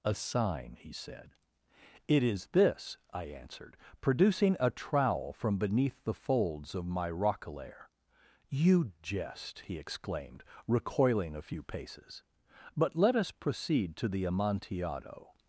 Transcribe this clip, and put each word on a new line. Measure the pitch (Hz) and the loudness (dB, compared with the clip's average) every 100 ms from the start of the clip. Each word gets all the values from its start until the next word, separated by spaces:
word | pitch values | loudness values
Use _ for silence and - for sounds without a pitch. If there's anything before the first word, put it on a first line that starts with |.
"A | 107 | 0
sign," | 104 - 123 107 73 62 - | -2 -2 0 0 -2 -8 -14
he | 82 | -14
said. | - - 123 - _ _ _ _ _ - - - | -14 -12 -14 -18 _ _ _ _ _ -20 -20 2
"It | 151 | 4
is | 123 101 - | 4 0 2
this," | 175 196 - - - _ | 4 4 4 -12 -16 _
I | 90 | -8
answered, | 78 69 64 - - - - - | -8 -10 -14 -16 -16 -20 -20 -2
producing | 135 127 208 - 196 190 | 0 6 4 6 2 4
a | 123 | 0
trowel | - - 143 131 80 67 | 0 -2 2 2 0 -4
from | - 110 98 | -4 0 0
beneath | 101 110 135 - | 2 2 0 -2
the | - | -6
folds | 107 - 131 92 76 73 | -6 0 0 0 -2 -6
of | 95 90 | -6 -2
my | 90 87 | -2 -2
roquelaire. | 85 104 101 - 73 65 - - _ _ _ _ _ _ | 0 0 0 -8 -10 -12 -14 -20 _ _ _ _ _ _
"You | 135 170 185 127 - | 2 4 4 2 -8
jest," | - 95 82 - - - | -6 -4 -4 -10 -14 -14
he | - 82 | -10 -8
exclaimed, | - - - 80 65 64 - - - | -8 -10 -6 -6 -6 -16 -20 -14 0
recoiling | 117 - - 131 110 82 | 0 0 4 4 4 -2
a | 76 | -6
few | - 80 | -8 -8
paces. | - 87 - - - - _ _ _ - - - | -6 -8 -10 -16 -18 -20 _ _ _ -20 -10 0
"But | 151 160 | 0 4
let | 208 254 | 4 4
us | 196 | -2
proceed | - 147 - - 143 92 - | -4 -4 -4 0 0 0 -2
to | 113 | -2
the | 95 | 0
Amontillado." | 90 92 104 101 - 92 87 69 - - - _ | 0 0 0 -2 -4 -4 -4 -6 -10 -16 -18 _